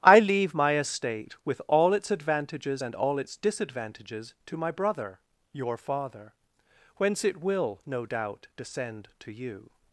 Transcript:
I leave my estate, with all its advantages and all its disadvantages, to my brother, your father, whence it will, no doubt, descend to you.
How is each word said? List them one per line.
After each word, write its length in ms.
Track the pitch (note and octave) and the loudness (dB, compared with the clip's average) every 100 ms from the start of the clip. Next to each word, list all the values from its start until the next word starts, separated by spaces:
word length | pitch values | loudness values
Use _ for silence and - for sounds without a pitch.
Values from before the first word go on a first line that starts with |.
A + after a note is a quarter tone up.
I 140 | F#3 G#3 | 12 10
leave 380 | G3+ G3 F#3+ | 8 2 2
my 220 | D#3 C#3+ D3 | 2 2 2
estate, 580 | C#3+ - B2 A2 - - | -2 -4 -4 -6 -10 -8
with 160 | - B2+ - | -6 -6 4
all 260 | D3+ F3 | 6 6
its 160 | G3+ - | 2 -2
advantages 720 | G3 D3+ D3+ C#3+ D#3 C#3 C3+ | -4 0 -2 -2 -6 -6 -4
and 160 | B2 | -6
all 240 | G#2+ C3+ C#3+ | -2 -2 0
its 160 | C3+ | -6
disadvantages, 960 | - G#3 G#3 - B2 A2 - G#2 A2 A2+ _ | -2 -2 -2 -6 -6 -8 -12 -12 -12 -12 _
to 120 | - D#3+ | -12 -6
my 140 | D#3+ | -4
brother, 480 | E3 G3+ G#3 G#2 F#2 _ _ _ | -2 -2 -2 -8 -10 _ _ _
your 260 | C#3 A#2+ A#2 | -6 -4 -4
father, 580 | - C#3+ C3+ A2 G#2+ _ _ _ _ _ _ _ | -4 -4 -6 -12 -20 _ _ _ _ _ _ _
whence 280 | G3+ G#3 | 0 2
it 160 | G#3+ - | -2 0
will, 400 | F3+ G3 B2+ G2 | -2 0 -2 -4
no 200 | - B2+ | -6 -6
doubt, 420 | A#2 A#2 G#2+ G2+ - | -4 -4 -4 -6 -16
descend 540 | - A#2 - A#2+ A2 G2 _ | -16 -10 -8 -8 -10 -16 _
to 140 | - | -16
you. 380 | G#2+ B2+ F#2+ - _ _ | -10 -10 -10 -16 _ _